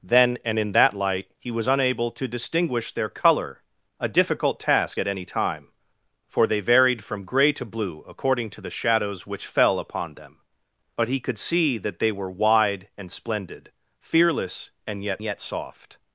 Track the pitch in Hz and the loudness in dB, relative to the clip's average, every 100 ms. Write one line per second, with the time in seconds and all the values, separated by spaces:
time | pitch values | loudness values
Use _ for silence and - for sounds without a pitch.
0 | 92 123 123 123 113 110 107 107 131 101 | 4 6 6 2 -2 -2 2 4 4 2
1 | 98 95 - _ 123 113 113 135 131 117 | -2 -2 -6 _ -6 -2 0 2 0 0
2 | 120 - 127 117 - 165 170 120 - - | -4 -4 -6 -6 -4 -2 0 -2 -4 -6
3 | 107 - 170 139 78 - _ _ _ _ | -6 4 4 4 -2 -10 _ _ _ _
4 | 120 156 180 151 143 - - 131 82 - | 0 2 2 0 -2 -2 0 2 0 -2
5 | 98 98 90 113 101 78 71 _ _ _ | -2 -4 -4 -2 -2 -4 -12 _ _ _
6 | _ _ _ - 113 107 98 123 127 117 | _ _ _ 0 2 2 4 4 4 0
7 | - 104 92 131 147 139 117 110 101 78 | -6 -10 -2 2 2 0 -6 -4 -4 -6
8 | 87 - 135 123 113 - 92 - 120 113 | -14 -4 0 0 -2 -8 -10 -4 0 2
9 | 104 95 - 98 - - 120 95 82 95 | 0 -6 -8 -8 -2 4 4 4 -2 -6
10 | 85 73 76 _ _ _ _ _ _ - | -6 -8 -18 _ _ _ _ _ _ -4
11 | 117 131 - 117 - 175 156 117 104 92 | -2 0 -2 -4 -2 0 2 0 -4 0
12 | 113 98 95 92 107 110 107 98 98 - | 0 0 -6 0 4 6 4 0 -10 -12
13 | 92 - 117 110 87 71 - _ _ _ | -12 -8 -4 -2 -4 -12 -16 _ _ _
14 | - 165 170 135 95 - - _ - 101 | 0 2 4 2 -4 -8 -14 _ -8 -6
15 | 101 95 107 101 - 92 69 - - - | -4 -4 -4 -6 -6 -6 -6 -14 -20 -20
16 | _ | _